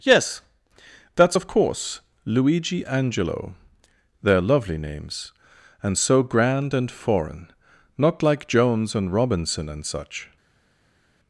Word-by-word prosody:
"Yes, 275 - +5 0.7
that's 175 +2 +6
of 190 0 0
course. - - -1 0.2
Luigi 155 - +1
Angelo. 110 -7 -3 0.7
They're 95 -2 +5
lovely 95 - +1
names; 75 -1 -9 0.5
and 100 -2 -2
so 130 0 +5
grand 130 +3 +1
and 125 -3 -1
foreign 80 -2 -3 0.5
not 160 +2 +2
like 150 -2 +2
Jones 115 -3 +2
and 95 -4 -2
Robinson 90 -8 -1
and 75 0 -12
such. - - -8
120 Hz, 110 wpm, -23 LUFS, 95-140 Hz, 0.7 s, that's